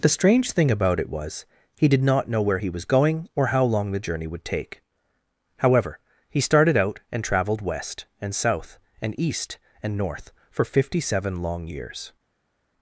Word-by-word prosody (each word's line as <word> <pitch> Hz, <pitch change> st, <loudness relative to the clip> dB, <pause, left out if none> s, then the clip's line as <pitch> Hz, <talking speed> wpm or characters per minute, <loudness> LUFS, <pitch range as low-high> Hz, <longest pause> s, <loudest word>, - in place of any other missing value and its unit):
The 150 Hz, -, +6 dB
strange 220 Hz, +11 st, +5 dB
thing 160 Hz, -7 st, +3 dB
about 95 Hz, -5 st, +2 dB
it -, -, -3 dB
was, 75 Hz, 0 st, -7 dB, 0.3 s
he 155 Hz, -, +5 dB
did 135 Hz, -2 st, +4 dB
not 135 Hz, 0 st, +3 dB
know 115 Hz, -2 st, 0 dB
where 100 Hz, -2 st, +2 dB
he 95 Hz, -1 st, -3 dB
was 85 Hz, +1 st, -8 dB
going 155 Hz, +5 st, +3 dB
or 135 Hz, -3 st, +2 dB
how 130 Hz, +1 st, +3 dB
long 105 Hz, -4 st, 0 dB
the 100 Hz, -, -2 dB
journey 80 Hz, -4 st, -5 dB
would 80 Hz, +1 st, -10 dB
take. -, -, -6 dB, 0.8 s
However, 125 Hz, -3 st, +3 dB, 0.3 s
he 145 Hz, -, 0 dB
started 155 Hz, +4 st, +6 dB
out 100 Hz, +2 st, 0 dB
and 120 Hz, -, -3 dB
traveled 105 Hz, +2 st, 0 dB
west 95 Hz, -, -6 dB, 0.2 s
and 100 Hz, -1 st, -5 dB
south -, -, -1 dB, 0.2 s
and 110 Hz, -1 st, -3 dB
east 155 Hz, -4 st, -3 dB, 0.2 s
and 105 Hz, -1 st, -4 dB
north 100 Hz, -3 st, -5 dB, 0.2 s
for -, -, 0 dB
fifty 140 Hz, +5 st, 0 dB
seven 95 Hz, -6 st, -2 dB
long 85 Hz, -1 st, -5 dB
years. -, -, -10 dB
110 Hz, 185 wpm, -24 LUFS, 95-140 Hz, 0.8 s, The